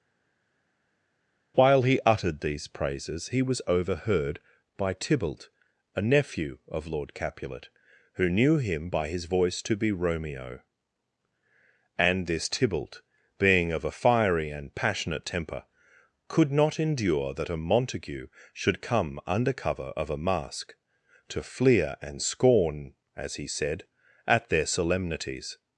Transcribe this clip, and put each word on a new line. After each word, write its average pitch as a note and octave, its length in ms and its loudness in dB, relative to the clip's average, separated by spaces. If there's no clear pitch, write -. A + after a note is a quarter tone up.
While C3 280 8
he B2+ 220 4
uttered F#2+ 360 4
these D2+ 260 -4
praises D2 640 -6
he B2+ 120 0
was C3 240 -2
overheard F2 760 0
by F#2+ 160 -2
Tybalt, F#2 560 -2
a G2 60 -2
nephew G2+ 680 0
of D#2 180 -4
Lord D2+ 280 -6
Capulet, - 560 -8
who F#2 120 2
knew B2+ 300 4
him F2+ 320 -4
by D#2+ 180 -2
his F2 200 -6
voice F2+ 360 2
to A2 140 -2
be G#2+ 160 -2
Romeo. D#2 680 -4
And F2+ 300 2
this E2 220 -2
Tybalt, F2+ 540 -2
being F#2 320 4
of D#2 140 -2
a D2+ 80 -2
fiery G2 580 2
and D2 240 -10
passionate F#2 500 -4
temper, D#2+ 380 -6
could D#3 220 2
not D3 300 2
endure F#2 540 0
that D2 160 -6
a E2+ 60 -2
Montague D#2+ 680 -2
should - 300 -2
come D#2 420 -2
under A#2+ 280 0
cover C#2 440 -6
of D2+ 140 -4
a D2 80 -4
mask, D#2+ 560 -4
to D#2 140 -6
fleer G#2+ 600 2
and C#2+ 180 -10
scorn D#2 720 2
(as C#2+ 200 -8
he D2+ 100 -8
said) D#2 380 -4
at - 220 2
their D#2+ 180 2
solemnities. E2+ 920 -4